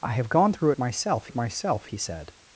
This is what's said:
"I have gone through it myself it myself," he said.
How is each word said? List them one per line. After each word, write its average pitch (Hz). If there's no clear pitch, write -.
"I -
have 113
gone 190
through 151
it 143
myself 123
it -
myself," 120
he -
said. -